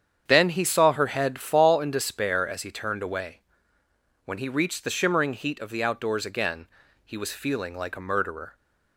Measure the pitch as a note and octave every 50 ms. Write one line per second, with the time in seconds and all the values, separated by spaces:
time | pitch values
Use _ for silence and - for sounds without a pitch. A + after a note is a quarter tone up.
0 | _ _ _ _ _ - C#3 D3+ F3+ F3+ D#3 F#3+ F3 - - F3+ D#3+ D#3 C#3 C3
1 | C#3+ B2+ - C#3 C#3 C3+ C3 - - - - D3+ D#3+ D#3+ E3 C#3+ D3 C#3+ C3+ C3+
2 | - - - - G#2+ G2 F#2 F#2 F#2 E2+ G2+ F#2+ - G2 - - - G#2+ G#2 G2+
3 | G2 F#2 F#2+ F#2 F#2 E2+ - _ _ _ _ _ _ _ _ _ _ _ _ _
4 | _ _ _ _ _ - F#2+ G2 C3 C3+ B2+ C#3+ E3+ F3+ - - - - - -
5 | - F3+ F3 D#3+ D3 C#3+ B2 - - D3 D3 - A2+ G#2+ A2+ A2+ A2+ A#2 A2+ -
6 | - A2 G#2+ G#2+ G2 G2+ G2 A#2+ A2 F2 E2 E2 E2 _ _ _ _ _ _ _
7 | _ _ A2+ G#2+ G2+ - - - - C#3 C#3 A#2 F#2 F2 F2 F2+ F2+ F2+ - G2
8 | F#2 F#2+ G2 G2+ F#2+ F2+ E2 D#2 D#2 - _ _ _ _ _ _ _ _ _